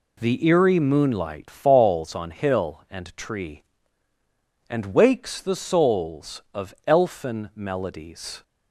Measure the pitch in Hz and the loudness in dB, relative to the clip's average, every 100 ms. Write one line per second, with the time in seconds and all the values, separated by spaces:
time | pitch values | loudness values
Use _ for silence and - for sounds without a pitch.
0 | _ _ 113 123 160 170 185 180 139 143 | _ _ -2 0 4 4 4 2 2 2
1 | 143 107 80 76 - - 143 135 110 85 | 2 -2 -6 -10 -18 -2 6 6 6 2
2 | 80 92 82 80 147 120 82 76 _ 95 | -4 -10 -10 -4 0 0 -2 -10 _ -14
3 | 87 - - 107 85 73 _ _ _ _ | -14 -16 -10 -8 -8 -12 _ _ _ _
4 | _ _ _ _ _ _ _ 117 98 110 | _ _ _ _ _ _ _ -8 -2 4
5 | 240 254 - - 185 185 - 180 139 101 | 4 2 -8 -10 -8 -8 -2 2 2 0
6 | 80 76 - - _ 101 95 - - 160 | -4 -10 -16 -18 _ -12 -12 -8 2 2
7 | 180 - 131 113 107 107 101 92 95 80 | 2 -4 -8 -8 -10 -10 -8 -6 -8 -10
8 | 82 80 - - _ _ _ | -16 -16 -16 -16 _ _ _